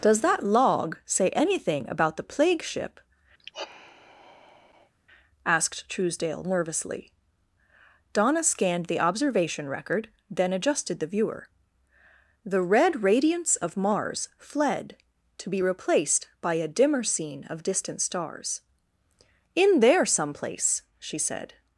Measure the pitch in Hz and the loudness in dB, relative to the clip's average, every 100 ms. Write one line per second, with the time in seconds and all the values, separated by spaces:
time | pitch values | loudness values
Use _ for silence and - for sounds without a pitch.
0 | 208 214 320 - 202 220 254 160 160 - | 6 4 4 2 2 4 4 2 -2 -8
1 | - - 185 - 330 370 - 147 - 160 | -4 0 2 2 0 0 -2 -2 -4 0
2 | 160 - - - 320 339 - - - - | 0 -2 -10 2 2 2 -2 -6 -8 -12
3 | _ _ _ _ - - - - - - | _ _ _ _ -20 -16 -16 -16 -20 -20
4 | - - - - - - _ _ _ _ | -20 -20 -20 -20 -20 -20 _ _ _ _
5 | _ - _ _ - 165 - - - - | _ -20 _ _ 0 0 0 -6 -10 -4
6 | 180 170 165 - 180 185 165 156 - - | -4 -2 -6 -6 -4 -2 -2 -6 -6 -10
7 | - _ _ _ _ _ _ _ - _ | -12 _ _ _ _ _ _ _ -20 _
8 | _ 214 226 320 320 - 190 175 160 165 | _ 0 2 2 0 0 0 0 -2 0
9 | 170 202 285 214 165 - 143 135 - 190 | 0 0 0 0 0 -4 -8 -8 -4 -4
10 | 220 _ _ 175 185 190 269 294 - 170 | -4 _ _ -2 0 0 0 -2 -4 -6
11 | 156 202 220 - - _ _ _ _ _ | -4 -2 -2 -4 -14 _ _ _ _ _
12 | _ _ _ _ 196 190 180 214 359 285 | _ _ _ _ -2 -2 4 4 4 2
13 | 196 233 302 349 320 - 175 196 196 196 | 4 4 4 0 -2 -2 -2 -2 0 0
14 | 120 - - _ - 294 294 175 - - | -2 -8 -10 _ -8 -2 0 0 -8 -18
15 | _ _ _ - 196 190 185 185 - 302 | _ _ _ -14 -6 -2 0 -2 2 2
16 | 151 - - _ 175 165 156 156 285 285 | 2 -2 -4 _ -2 -2 -2 2 4 2
17 | 214 - 156 143 - 160 190 190 - 170 | -2 -4 -6 -10 -10 -6 -4 -4 -6 -6
18 | - 185 160 - - - _ _ _ _ | -4 -4 -6 -8 -10 -10 _ _ _ _
19 | _ _ _ _ _ - 392 339 226 359 | _ _ _ _ _ 2 4 6 6 6
20 | 254 - 151 143 123 - - - _ _ | 2 0 -2 -4 -8 -4 -4 -4 _ _
21 | - 151 - 127 - - _ | -10 -6 -6 -6 -10 -18 _